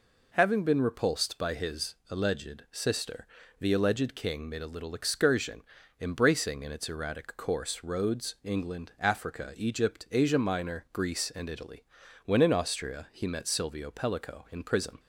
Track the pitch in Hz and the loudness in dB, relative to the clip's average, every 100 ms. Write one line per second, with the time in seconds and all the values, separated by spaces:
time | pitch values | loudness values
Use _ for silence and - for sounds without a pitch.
0 | _ _ _ - 190 220 160 143 123 - | _ _ _ 4 4 4 4 4 4 2
1 | 127 78 - - 85 78 82 76 - - | 0 2 -2 -2 -4 -2 -4 -4 -8 -8
2 | _ 92 101 87 - 73 - - - - | _ -2 0 -2 -6 -14 -14 -2 -2 0
3 | - - - - - _ 98 98 101 110 | -6 -10 -16 -20 -20 _ 2 4 4 2
4 | 131 - 95 76 78 80 80 85 82 85 | -2 -2 -4 -4 -6 -8 -8 -8 -8 -6
5 | - - 147 127 - 55 - - - _ | -4 4 4 4 0 -10 -20 -20 -20 _
6 | 90 87 127 160 - 71 71 73 - 80 | -6 4 4 4 0 -4 -8 -8 -6 -6
7 | 78 76 - - - 82 67 - 82 90 | -6 -8 -12 -8 -2 -2 -2 -8 -4 0
8 | 104 120 - - 98 98 87 90 82 - | 2 0 -4 -10 -4 -2 -2 -8 -10 0
9 | 101 107 - - 67 76 110 113 113 - | 0 2 -4 -8 -12 -4 -4 2 0 0
10 | - 117 143 147 104 90 87 82 _ - | -2 2 4 4 2 0 -2 -6 _ -2
11 | 90 85 - 87 85 78 - - _ - | -2 0 -4 -6 -8 -8 -10 -16 _ -20
12 | - - - 107 165 98 82 - 65 69 | -20 -14 2 6 6 6 2 -4 -6 -8
13 | - - 92 82 - - 80 73 73 - | -14 -6 -4 -2 -2 -2 -2 -6 -10 -4
14 | 123 87 - - - 87 - 104 - - | -4 -2 -6 -14 -12 -10 0 0 0 -10